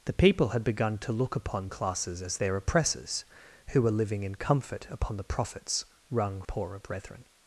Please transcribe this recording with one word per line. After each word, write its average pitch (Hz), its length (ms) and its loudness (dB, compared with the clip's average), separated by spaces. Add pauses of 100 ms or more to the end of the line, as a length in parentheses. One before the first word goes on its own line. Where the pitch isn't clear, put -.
The - 80 0
people 180 340 6
had 113 160 0
begun 107 360 2
to - 120 -6
look 120 240 0
upon 98 320 -2
classes 92 560 -4
as 90 140 -6
their 95 200 2
oppressors, - 680 0 (440)
who 135 140 4
were 113 100 4
living 107 320 0
in 98 120 -6
comfort - 540 0
upon - 260 -4
the 98 80 -6
profits - 640 -4 (240)
wrung 101 320 0
poorer 95 360 -6
brethren. - 500 -12 (200)